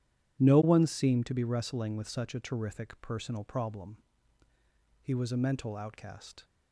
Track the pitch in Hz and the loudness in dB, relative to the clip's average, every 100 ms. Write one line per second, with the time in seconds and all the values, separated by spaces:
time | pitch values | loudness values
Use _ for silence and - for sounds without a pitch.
0 | _ _ _ - 135 143 160 170 160 - | _ _ _ 4 8 8 8 6 4 2
1 | 135 123 117 127 117 120 - 123 110 107 | 2 2 0 -4 -2 -2 -4 -6 -4 -6
2 | 107 - 117 123 - 120 107 - 113 - | -6 -8 -6 -8 -6 -6 -6 -8 -14 -14
3 | - 113 - 113 101 131 113 107 92 107 | -10 -8 -6 -8 -6 -6 -6 -8 -14 -18
4 | _ _ _ _ _ _ _ _ _ _ | _ _ _ _ _ _ _ _ _ _
5 | - 127 123 123 127 135 120 104 107 - | -4 -4 -2 0 0 -2 -4 -8 -10 -12
6 | 98 - - - _ _ _ | -16 -16 -18 -20 _ _ _